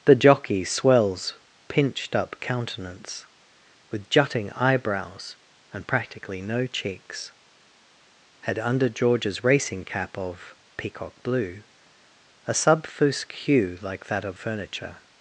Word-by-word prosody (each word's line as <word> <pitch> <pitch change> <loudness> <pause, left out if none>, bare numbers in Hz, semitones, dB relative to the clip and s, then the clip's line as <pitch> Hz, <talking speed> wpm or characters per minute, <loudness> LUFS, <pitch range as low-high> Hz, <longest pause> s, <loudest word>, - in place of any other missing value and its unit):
The 140 - +11
Jockey 130 -6 +6
Swells' 105 -2 +3 0.3
pinched 140 -4 0
up - - -2
countenance, 105 -5 -6 0.6
with 105 -2 -8
jutting 140 -8 +3
eyebrows 125 -7 -1 0.3
and - - -10
practically 95 -2 -3
no 115 +6 -2
cheeks, 100 -7 -7 1.1
had - - -3
under 125 +3 +1
George's 120 -4 0
racing 125 -8 +3
cap - - -6
of 90 -2 -9 0.2
"peacock - - -10
blue" 115 -6 -3 0.8
a - - 0
subfusc 155 -3 +3
hue 95 -12 +1
like 95 -1 -8
that 105 -1 -3
of 95 -1 -8
furniture. 105 -1 -8
115 Hz, 110 wpm, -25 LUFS, 95-130 Hz, 1.1 s, The